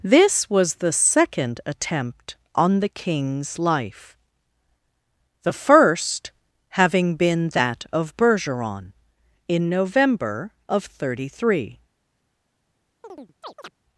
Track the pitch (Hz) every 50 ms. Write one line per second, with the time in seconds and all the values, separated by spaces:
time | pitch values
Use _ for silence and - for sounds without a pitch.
0 | - 190 233 320 381 415 - - - _ 208 190 185 165 - _ - 170 160 -
1 | - - - 302 339 - - - 139 120 120 - - 151 147 _ - - 180 147
2 | 123 120 - _ _ - - _ _ _ _ - 165 185 196 196 202 202 _ -
3 | - 185 160 143 139 135 135 139 143 - - - 170 170 160 143 117 95 - -
4 | - - _ _ _ _ _ _ _ _ _ _ _ _ _ _ _ _ _ _
5 | _ _ _ _ _ _ _ _ _ 175 170 - - - 285 320 269 170 165 -
6 | - - - - - - _ _ _ _ _ _ _ _ - - 185 175 - 185
7 | 180 175 165 151 175 175 170 170 165 165 - 170 123 123 117 _ - - - 160
8 | 160 156 _ - 233 240 220 190 - 147 127 123 120 110 101 98 92 92 _ _
9 | _ _ _ _ _ _ _ _ _ - 175 170 170 170 180 185 190 185 190 262
10 | 277 269 247 185 123 107 104 110 165 220 _ _ _ - - 202 - - _ _
11 | 151 131 123 117 135 135 - - 233 233 202 160 110 - 120 _ _ _ _ _
12 | _ _ _ _ _ _ _ _ _ _ _ _ _ _ _ _ _ _ _ _
13 | - 415 370 311 247 _ _ _ 640 - - - - - _ _ _ _ _